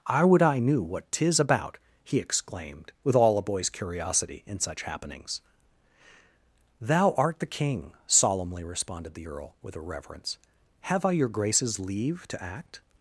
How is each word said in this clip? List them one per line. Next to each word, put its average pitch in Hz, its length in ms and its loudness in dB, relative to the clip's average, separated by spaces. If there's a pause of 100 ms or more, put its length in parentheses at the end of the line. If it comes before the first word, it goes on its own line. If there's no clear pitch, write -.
"I 139 160 2
would 180 180 8
I 147 160 6
knew 127 240 2
what 85 300 -6
'tis 160 280 2
about!" 139 380 0 (260)
he - 140 -2
exclaimed, 78 760 -6 (120)
with 127 120 2
all 113 220 6
a 101 60 0
boy's 98 260 -2
curiosity 87 760 -4
in 101 120 -8
such - 220 -4
happenings. 73 600 -10 (1400)
"Thou 160 300 4
art 156 300 0
the - 80 -4
King!" 135 500 -4 (100)
solemnly 90 560 2
responded 82 520 -8
the 82 120 -12
Earl, 73 380 -12
with - 120 -12
a 82 60 -10
reverence. 78 560 -10 (440)
"Have 185 220 -2
I 190 100 2
your 147 160 2
Grace's 107 500 0
leave 104 480 -4
to - 160 -8
act?" 95 380 -12 (200)